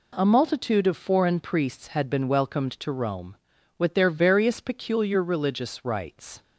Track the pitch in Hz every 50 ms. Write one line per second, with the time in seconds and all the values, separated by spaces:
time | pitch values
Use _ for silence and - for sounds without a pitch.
0 | _ _ - - 190 202 214 247 311 - 311 247 - - 226 202 185 190 170 -
1 | - - 190 190 185 175 175 170 - - - 165 143 131 - - - - - 151
2 | 139 123 143 135 131 127 139 139 135 - - 151 135 127 - _ - 156 135 131
3 | 120 107 98 92 87 90 98 _ _ _ _ _ _ _ _ _ 175 160 _ 196
4 | 185 180 160 151 180 180 190 202 214 240 226 - _ - 240 - - - 226 226
5 | 214 202 202 190 180 170 180 156 147 143 127 - 123 - - - _ 127 113 101
6 | 90 73 _ _ - - - - _ _ _